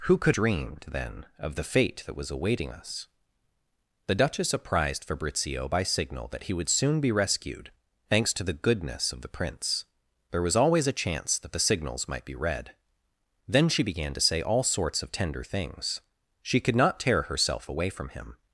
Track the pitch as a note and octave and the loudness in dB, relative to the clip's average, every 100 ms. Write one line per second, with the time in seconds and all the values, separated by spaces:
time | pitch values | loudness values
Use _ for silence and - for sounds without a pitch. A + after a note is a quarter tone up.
0 | - F3+ - C#3+ D#3 F#3+ A#1+ C#2+ - C2+ | 6 6 6 4 4 2 -2 -10 -6 -6
1 | A#1 A1 - - D#2+ D2 D#2 C3 G#2+ - | -6 -10 -16 -8 -6 -6 0 2 2 -2
2 | - - C#2 C2+ F#2 A#2+ C#2+ - - - | -12 -10 -6 -2 -2 0 -4 -8 -12 -14
3 | - _ _ _ _ _ _ _ _ _ | -14 _ _ _ _ _ _ _ _ _
4 | - G2 C#3 - F3 B2+ - F2+ D2 - | -2 2 2 2 -2 -2 0 2 2 -2
5 | - D2+ D#2 - D#2 C2 C2+ F2 F#2 - | -6 -4 -2 -2 -4 -4 0 0 0 -2
6 | D#2 C2 A1+ - - F2 E2 - C#3 D#3 | -2 -6 -8 -8 -4 -4 0 2 2 2
7 | C#3 G#2 G2 - - - - _ _ _ | 2 2 2 -2 -4 -12 -14 _ _ _
8 | _ G#2+ A2+ - F#2 D2+ A#2 A2+ D2 A#1 | _ 2 2 0 -2 0 2 2 -2 -4
9 | - B1 - - F2 G#1+ - - - _ | -6 -6 -12 -6 -6 -4 -4 -4 -6 _
10 | _ _ _ F2 F2 F#2+ D3 E3+ C#3 B2 | _ _ _ 0 2 4 6 4 2 -2
11 | G2+ D2+ - - - - - G2 D2 B1 | -2 -2 -2 -4 -4 -2 2 2 0 -6
12 | - C2 - B1+ E2 C2 A#1 _ _ _ | -6 -6 -6 -4 -2 -2 -6 _ _ _
13 | _ _ _ _ - B2 E3 - A2+ E2 | _ _ _ _ 2 4 4 2 0 -2
14 | D2 C#2 - E2 - A#2 - - E2 - | -4 2 2 2 0 0 2 0 0 -2
15 | - - F2 B1 - G2 D#2 - - - | -6 -2 -2 -2 -4 -4 -4 -6 -6 -6
16 | _ _ _ _ - B2+ - A#2 D#3+ - | _ _ _ _ 0 2 4 4 4 2
17 | - F#2 - - - B1+ - C#2+ F#2 - | 2 2 2 0 0 0 -4 -2 -2 -2
18 | C2+ A#1+ A1+ - _ | -8 -8 -14 -16 _